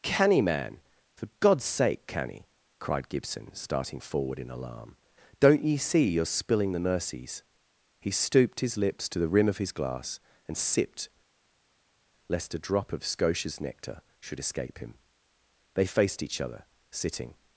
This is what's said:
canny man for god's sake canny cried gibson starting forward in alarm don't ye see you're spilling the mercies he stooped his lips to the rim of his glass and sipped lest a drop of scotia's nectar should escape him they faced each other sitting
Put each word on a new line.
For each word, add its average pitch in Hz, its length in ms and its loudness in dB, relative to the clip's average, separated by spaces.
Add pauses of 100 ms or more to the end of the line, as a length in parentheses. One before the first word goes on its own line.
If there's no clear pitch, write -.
canny 196 400 4
man 73 380 0 (360)
for - 120 -10 (120)
god's 185 240 6
sake - 440 0
canny 60 400 -6 (320)
cried 71 300 -2
gibson 60 440 -6
starting 67 460 -6
forward 65 400 -4
in 62 100 -10
alarm 62 480 -12 (420)
don't 143 240 8
ye 151 140 2
see 139 320 2
you're 82 160 2
spilling 104 460 0
the 87 80 -2
mercies 87 640 -4 (560)
he 101 120 -4
stooped - 500 4
his 123 160 -2
lips 98 320 0
to - 100 -4
the 82 100 2
rim 104 180 6
of 101 120 0
his 95 120 -4
glass 64 480 -6 (280)
and 80 100 -6
sipped - 520 -2 (1200)
lest 87 260 -2
a 85 40 -4
drop 95 340 -2
of 69 140 -6
scotia's - 540 -2
nectar - 420 -8 (180)
should - 180 -10
escape 65 400 -6
him 57 200 -12 (760)
they 95 120 4
faced 101 360 0
each - 180 -8
other 60 260 -8 (240)
sitting - 460 -6 (200)